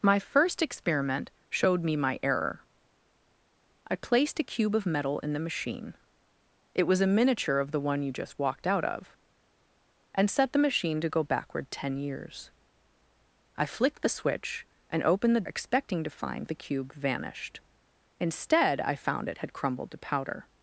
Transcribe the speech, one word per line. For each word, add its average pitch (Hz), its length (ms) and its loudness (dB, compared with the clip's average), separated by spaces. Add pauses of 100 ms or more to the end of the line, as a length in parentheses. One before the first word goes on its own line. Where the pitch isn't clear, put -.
"My 202 140 6
first 330 460 2
experiment 143 640 0 (180)
showed 180 360 2
me 160 120 2
my 139 280 0
error. 113 420 0 (1200)
I 196 80 0
placed - 440 0
a 302 40 0
cube 214 300 0
of 214 140 0
metal 147 320 0
in 151 140 -2
the 147 60 -2
machine 160 560 -6 (800)
it 185 100 2
was 185 180 4
a 190 60 4
miniature 202 520 2
of 139 120 -2
the 147 100 0
one 143 200 0
you 139 120 -4
just - 260 -10
walked 135 260 -2
out 185 200 0
of - 320 -6 (1000)
and 202 160 4
set 269 220 2
the 285 120 4
machine 160 360 0
to 160 80 0
go 160 140 0
backward 143 480 -4
ten 135 280 -4
years. 139 520 -8 (1080)
I 147 80 0
flicked - 360 0
the - 140 0
switch - 500 -2 (240)
and 160 140 0
opened 233 320 4
the 202 100 0
expecting 170 640 -2
to - 160 -8
find - 280 -4
the - 140 -8
cube 135 300 -4
vanished. - 680 -4 (600)
Instead 175 600 2
I 143 140 0
found - 340 -2
it - 100 -6
had - 160 -8
crumbled 127 380 -4
to - 60 -14
powder. - 500 -4 (160)